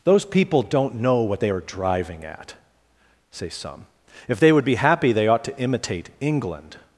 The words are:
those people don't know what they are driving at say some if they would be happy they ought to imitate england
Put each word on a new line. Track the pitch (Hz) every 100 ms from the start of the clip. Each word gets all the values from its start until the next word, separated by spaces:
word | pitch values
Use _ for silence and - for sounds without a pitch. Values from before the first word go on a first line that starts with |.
those | - 196
people | - 190 185 151
don't | 113 139 135
know | 117 123 127
what | 110 101
they | 107
are | 92
driving | 82 95 92 92 87 82
at | 78 80 - - _ _ _ _ _ _ _
say | - 87
some | - 78 69 - _ _ - -
if | 113
they | 160
would | 156
be | 135
happy | 110 139 165 139
they | 107 107
ought | 113
to | - 131
imitate | 127 120 - 90 - _
england | 143 147 104 76 78 - _